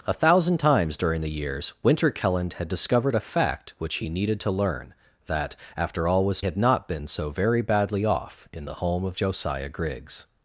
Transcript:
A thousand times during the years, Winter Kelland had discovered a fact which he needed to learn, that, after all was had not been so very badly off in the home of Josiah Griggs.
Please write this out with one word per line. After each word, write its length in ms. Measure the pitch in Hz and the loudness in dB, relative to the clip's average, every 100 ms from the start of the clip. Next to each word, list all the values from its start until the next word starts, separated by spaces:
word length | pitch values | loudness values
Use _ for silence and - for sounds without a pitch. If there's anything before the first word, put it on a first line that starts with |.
| - | -2
A 60 | |
thousand 440 | 95 160 180 165 175 | 2 6 6 4 2
times 400 | 151 127 82 73 | 4 4 2 0
during 240 | 85 82 | 0 0
the 80 | 78 | -2
years, 440 | 76 71 69 - - | -4 -4 -4 -8 0
Winter 260 | 110 156 160 | 2 4 2
Kelland 440 | - 101 90 87 | 2 0 2 -2
had 140 | - 82 | -4 -4
discovered 460 | 90 - 123 131 | -2 2 2 2
a 60 | 113 | -2
fact 540 | - 170 117 - - - | -2 -2 0 -2 -10 -8
which 180 | 82 | -6
he 140 | - 82 | -4 -4
needed 300 | 85 104 101 | -2 0 0
to 100 | 107 | -2
learn, 440 | 95 101 64 62 - _ _ - | 0 0 -2 -10 -20 _ _ -4
that, 280 | 78 73 - - - | -2 -2 -8 -12 -4
after 300 | 82 - 82 | -4 0 2
all 180 | 92 | 4
was 160 | 98 95 | 2 0
had 160 | 95 98 | -2 2
not 320 | 120 123 - | 2 2 -2
been 180 | 78 73 | -6 -4
so 220 | - 76 | -4 -4
very 320 | 76 104 117 | 0 2 2
badly 440 | 110 104 98 101 | 2 2 2 0
off 440 | 107 82 - - - | 0 0 -4 -18 -14
in 140 | 78 | -10
the 100 | 71 | -10
home 300 | - 87 87 | -4 -2 0
of 100 | 95 | -2
Josiah 540 | 90 98 95 85 67 71 | -2 -2 -2 -4 -4 -6
Griggs. 560 | - 80 62 69 - - _ | -4 -4 -4 -10 -12 -12 _